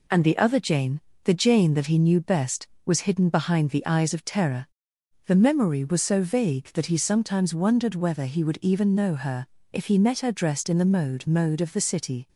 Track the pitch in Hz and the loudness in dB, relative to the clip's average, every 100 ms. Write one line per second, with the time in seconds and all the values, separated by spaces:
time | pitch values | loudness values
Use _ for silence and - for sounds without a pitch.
0 | _ 185 156 - 220 254 - 147 131 143 | _ 2 2 2 2 0 0 -2 -2 -6
1 | - - - 170 240 233 170 147 143 160 | -10 -6 -2 2 4 4 4 2 2 2
2 | 165 175 165 180 127 - - - - 170 | 4 2 2 -2 -2 -6 -12 -10 -2 -2
3 | - 190 180 160 156 170 147 143 165 160 | 0 0 2 2 0 0 0 -2 0 0
4 | 160 160 - 208 160 127 131 _ _ _ | 0 -4 -6 -2 -2 -4 -10 _ _ _
5 | _ _ - 185 247 302 196 143 135 175 | _ _ 0 4 4 4 0 0 -2 -2
6 | - 196 180 247 214 135 - - 160 165 | 0 -2 0 0 0 -2 -4 -6 -2 -2
7 | - 214 214 196 180 160 196 240 233 170 | 0 0 0 -2 -2 0 0 0 0 -2
8 | 175 151 131 156 156 160 185 190 202 196 | -4 -2 -4 -2 -2 -2 -2 0 2 2
9 | 202 143 139 127 131 - _ - - 202 | 0 -2 -4 -6 -10 -16 _ -8 0 2
10 | 220 254 254 196 165 143 - 170 185 196 | 2 0 -4 -2 -2 -2 -2 0 2 0
11 | 139 127 - 165 165 156 170 208 - 175 | -2 -4 -2 0 0 -2 -4 -4 -4 -4
12 | - 127 127 | -6 -10 -10